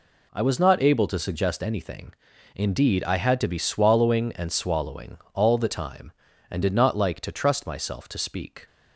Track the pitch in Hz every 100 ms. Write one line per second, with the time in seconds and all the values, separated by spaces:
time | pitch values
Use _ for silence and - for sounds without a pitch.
0 | _ _ _ - 120 131 185 185 143 135
1 | 101 90 - 80 92 - 98 113 - 53
2 | - _ _ _ - - 101 92 139 92
3 | - 92 117 127 90 85 - - 107 113
4 | 117 113 117 - 85 - 90 80 73 67
5 | 62 - _ - 110 120 117 - 71 65
6 | - _ _ _ _ 92 95 101 127 101
7 | 98 82 - - 143 139 - 76 - -
8 | - - - 95 - - - _ _